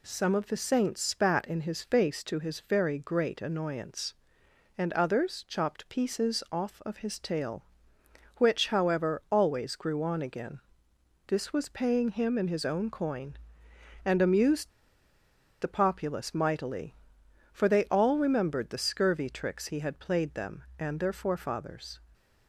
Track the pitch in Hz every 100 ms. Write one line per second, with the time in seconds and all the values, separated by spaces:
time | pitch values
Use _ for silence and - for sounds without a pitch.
0 | - - 190 202 208 214 - 262 196 -
1 | - - 196 165 - 165 156 165 - 247
2 | 165 - - 156 160 151 _ 202 170 143
3 | - 170 151 - 131 160 156 131 - -
4 | - _ _ _ _ _ _ - 180 -
5 | 170 208 370 - - - 156 - - -
6 | 247 - 226 226 - 165 202 - - 208
7 | 214 - - 160 127 110 _ _ _ _
8 | _ - - - 233 220 - 208 175 165
9 | 160 156 _ 208 185 131 131 - 160 151
10 | 160 165 135 120 117 143 _ _ _ _
11 | _ _ - 196 - 294 285 - 247 240
12 | 240 214 233 240 185 165 147 160 220 -
13 | 160 131 135 - - - - - - -
14 | 190 185 185 190 254 302 - _ _ _
15 | _ _ _ _ _ _ - - 196 185
16 | 151 120 - 160 156 156 131 104 - -
17 | - - - _ _ - 202 208 - 190
18 | 233 294 285 262 180 139 117 - - -
19 | 190 160 131 - 117 - - 151 147 131
20 | - 175 156 - 98 110 - - 151 156
21 | 180 196 196 180 - 117 117 113 - -
22 | - _ _ _